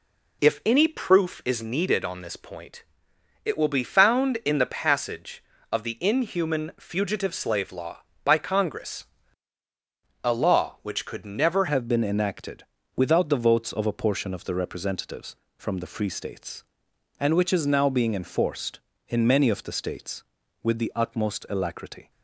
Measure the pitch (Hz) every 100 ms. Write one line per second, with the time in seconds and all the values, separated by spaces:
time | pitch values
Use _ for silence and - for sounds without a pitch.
0 | _ _ _ _ 147 - - 262 311 -
1 | - 190 180 - 123 117 113 131 180 101
2 | 90 92 90 - - 85 85 - _ _
3 | _ _ _ _ - 147 151 135 123 -
4 | 202 247 269 240 143 147 123 - 160 139
5 | - 82 - - _ _ _ 113 113 113
6 | 185 254 233 175 160 156 156 - - 170
7 | 190 214 196 - 120 104 95 92 85 -
8 | _ _ - 156 - 190 180 - - -
9 | - _ _ _ _ _ _ _ _ _
10 | _ _ 123 117 160 143 80 - 104 -
11 | - 107 101 104 160 180 180 143 117 120
12 | 107 104 101 - - - - _ _ -
13 | 131 165 160 139 117 117 - - 107 -
14 | 110 98 98 90 - 90 90 87 98 95
15 | - 67 - - _ _ - 95 85 -
16 | 101 - 73 - - - _ _ _ _
17 | _ _ 143 165 175 180 143 143 143 131
18 | 117 101 90 - 92 - - - _ _
19 | _ 120 113 135 131 101 - - - 69
20 | - - _ _ _ _ 113 117 113 -
21 | 113 113 107 - - 101 87 - 90 -
22 | - _